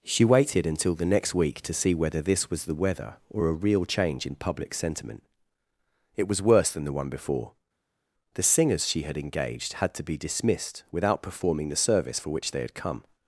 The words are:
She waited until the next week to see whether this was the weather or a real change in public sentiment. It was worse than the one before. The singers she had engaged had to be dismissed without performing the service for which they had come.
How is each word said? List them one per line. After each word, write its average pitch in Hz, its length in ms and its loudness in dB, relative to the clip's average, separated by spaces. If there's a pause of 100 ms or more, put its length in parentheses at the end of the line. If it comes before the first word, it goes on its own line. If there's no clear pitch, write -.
She - 220 4
waited 123 400 4
until 82 300 0
the 85 100 -2
next - 300 2
week 85 260 0
to - 120 -6
see 92 200 2
whether 80 280 0
this 92 280 0
was 80 160 -6
the 82 100 -4
weather 80 420 -4 (120)
or 87 180 0
a 80 60 2
real 95 320 2
change 80 400 -2
in 69 100 -6
public - 380 -4
sentiment. 78 500 -6 (920)
It 95 120 0
was 98 140 0
worse 104 300 6
than 76 140 -6
the 71 80 -4
one 69 160 -4
before. 65 440 -4 (800)
The 90 80 -4
singers 123 440 4
she 80 160 -2
had 73 160 -4
engaged 69 560 -4
had - 200 0
to - 100 -8
be 80 120 -4
dismissed - 760 -2
without 85 300 2
performing 78 480 -2
the 71 60 -4
service 78 440 2
for 78 100 -8
which 76 220 -4
they 69 80 -4
had 60 140 -8
come. 67 300 -6 (240)